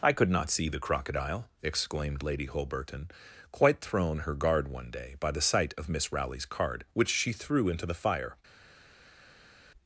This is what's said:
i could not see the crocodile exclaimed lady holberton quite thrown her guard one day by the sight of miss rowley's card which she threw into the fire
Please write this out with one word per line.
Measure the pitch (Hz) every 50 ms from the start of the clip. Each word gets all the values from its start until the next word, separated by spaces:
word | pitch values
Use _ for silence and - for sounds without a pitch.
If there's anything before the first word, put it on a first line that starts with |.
| -
i | 143 143
could | - 120 90
not | 90 90 - -
see | - - 82
the | 76 73 73
crocodile | - - 82 67 64 - 71 69 67 69 82 113 117 - _ _
exclaimed | - 78 76 - - - - 76 73 73 71 67
lady | 71 76 73 71 69
holberton | 65 73 76 69 67 67 65 67 - 64 65 78 87 - - - - - - - -
quite | - - - 143 147 -
thrown | - - - 98 90 80 78 73
her | - 80 73
guard | 69 76 82 82 76 69 69
one | 65 64 62 60
day | - 64 62 62 67 -
by | - 76
the | 73 76
sight | - - - 104 82 - -
of | - 65 -
miss | 82 73 - -
rowley's | 76 71 67 62 65 64 -
card | - - - 90 71 60 58 - _ _
which | 110 117 -
she | - - - 127 113
threw | - - - 147 143 110
into | 90 85 80 -
the | 85 85
fire | - - 107 87 71 62 58 - _ _ - - - - - - - - - - - - - - - - - - - - - - - - - - - _